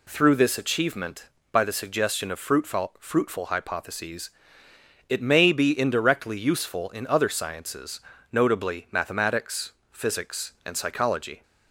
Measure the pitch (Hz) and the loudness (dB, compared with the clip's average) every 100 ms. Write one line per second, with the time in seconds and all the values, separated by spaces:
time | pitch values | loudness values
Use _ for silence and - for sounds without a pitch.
0 | - - 151 135 123 - - - 165 104 | -14 4 6 8 4 4 -4 -2 -2 -4
1 | 87 - - _ _ 113 104 - 101 104 | -8 -10 -20 _ _ 2 2 -2 -4 -2
2 | 107 - 98 90 - 143 151 101 92 _ | 0 0 -4 -6 2 0 2 -4 -4 _
3 | - 160 - - 90 90 - 87 - - | -2 -2 -2 -6 -4 -4 -4 -8 -8 -12
4 | 82 85 - _ _ - - - _ _ | -10 -10 -14 _ _ -20 -20 -20 _ _
5 | _ 127 120 151 180 143 143 151 135 120 | _ -4 4 6 6 4 2 4 2 4
6 | 117 143 113 104 120 170 - 90 92 107 | 4 2 -2 -2 -2 -2 -4 -6 -8 -10
7 | 123 151 120 - 82 80 - 67 65 - | 0 2 2 0 -6 -8 -12 -12 -12 -14
8 | - - _ 113 123 104 92 87 - 90 | -16 -20 _ 2 4 2 -2 -6 -4 -4
9 | - 95 107 117 - - - _ _ - | -2 -2 0 0 -4 -8 -8 _ _ -4
10 | 120 92 87 - - _ - 87 87 - | -4 -4 -6 -10 -10 _ -10 -6 -6 -2
11 | 120 85 - 73 _ _ _ | -2 -2 -6 -14 _ _ _